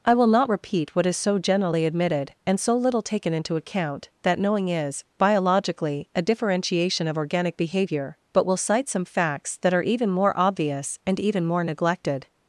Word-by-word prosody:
I 235 0 +6
will 245 -1 +5
not 230 +3 +5
repeat 185 -6 -2
what 175 0 +3
is 180 -1 +1
so 200 -1 +1
generally 185 -3 +1
admitted 160 -4 -1
and 190 +1 +2
so 235 +4 +1
little 245 -2 +1
taken 205 -6 -3
into 160 +1 -2
account, 155 -3 -5
that 180 0 +2
knowing 200 -2 +1
is, 150 -4 -3
biologically, 185 -6 +2
a 180 - +2
differentiation 185 -4 0
of 155 0 -3
organic 170 +3 -2
behavior, 165 -5 -2
but 185 - +4
will 185 0 +2
cite 220 +8 +1
some 195 -3 -1
facts 165 -6 -2
that 180 -1 +2
are 180 - +4
even 225 +3 0
more 195 +2 +2
obvious 160 -7 0
and 190 0 0
even 200 -4 0
more 175 +1 0
neglected. 165 -3 -2
180 Hz, 185 wpm, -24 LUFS, 165-200 Hz, -, I